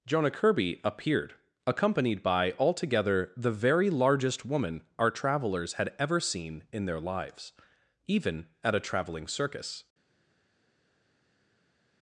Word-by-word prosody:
Jonah 145 +1 +2
Kirby 135 - +2
appeared, - - -1 0.3
accompanied 125 - +2
by 90 0 +3
altogether 115 - +2
the 120 0 +1
very 130 - +4
largest 130 -2 +3
woman 115 - -2
our 115 0 +4
travelers 110 - -1
had - - -2
ever 165 +5 +2
seen 80 - -3
in 105 -3 -4
their 85 -4 -3
lives, 90 +1 -7 0.6
even 90 - -1 0.2
at - - +2
a - - +2
traveling 80 -2 -4
circus. - - -5
115 Hz, 115 wpm, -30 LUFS, 90-145 Hz, 0.6 s, very